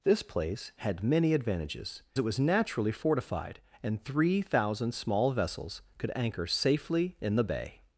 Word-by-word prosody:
This 200 +2 +5
place 80 - -4
had 85 - -3
many 160 +6 +4
advantages, 100 - -2 0.2
it 135 - +3
was 110 +3 -1
naturally 150 - +3
fortified, 155 +2 -2 0.2
and 110 0 -3
three 160 +8 +3
thousand 115 - +1
small 115 +4 +1
vessels 100 -8 -3 0.2
could - - -3
anchor 115 -9 -2
safely 160 - +2
in 105 +1 0
the 120 - +4
bay. - - -5
125 Hz, 150 wpm, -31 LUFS, 105-160 Hz, 0.2 s, This